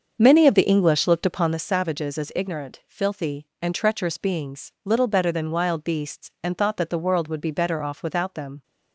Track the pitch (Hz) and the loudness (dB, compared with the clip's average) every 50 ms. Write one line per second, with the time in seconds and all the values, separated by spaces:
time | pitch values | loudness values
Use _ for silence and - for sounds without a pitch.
0 | _ _ _ - 214 247 294 330 320 285 202 202 - - 196 202 180 165 151 - | _ _ _ 6 8 8 8 10 8 8 6 6 4 4 4 4 4 4 2 2
1 | - 180 170 170 - 180 - - 175 160 160 160 - - 196 185 185 170 151 - | 2 2 2 2 2 -4 -2 0 -2 -2 -2 -4 -4 -4 -2 -2 -2 -4 -4 -4
2 | 151 143 139 156 147 - - - 196 190 175 151 143 131 - - _ _ _ - | -4 -6 -4 -6 -8 -6 -6 -6 -6 -4 -6 -8 -8 -10 -14 -20 _ _ _ -4
3 | 202 202 202 _ 175 147 143 143 - _ _ _ - 175 175 - - 214 - - | -4 -4 -2 _ -4 -4 -4 -6 -12 _ _ _ -6 -4 -4 0 -2 -2 -2 0
4 | 185 170 - - - 190 185 165 147 135 139 - - - _ _ _ 190 214 240 | -4 -4 -4 -4 -4 -2 -2 -2 -4 -8 -10 -14 -16 -20 _ _ _ -2 0 0
5 | 254 220 196 190 175 175 160 165 160 160 160 170 175 180 170 156 _ 170 165 156 | 2 2 2 0 0 0 -2 -2 -4 -2 -2 -2 0 0 -2 -2 _ -4 -4 -4
6 | 147 - - _ - - _ _ - 175 180 - 208 208 214 - 170 - - 165 | -4 -8 -10 _ -20 -20 _ _ -6 -6 -2 -2 -2 -2 -2 -4 -4 -4 -4 -4
7 | 165 185 185 175 160 156 160 151 - 160 147 175 170 170 170 151 139 147 139 - | 0 0 0 0 -2 -4 -6 -4 -4 -4 -2 -2 -2 -2 -2 -4 -4 -6 -8 -6
8 | - 160 - 175 180 185 _ 160 143 135 139 143 _ _ _ _ _ _ | -8 -6 -4 -4 -6 -4 _ -10 -10 -10 -12 -16 _ _ _ _ _ _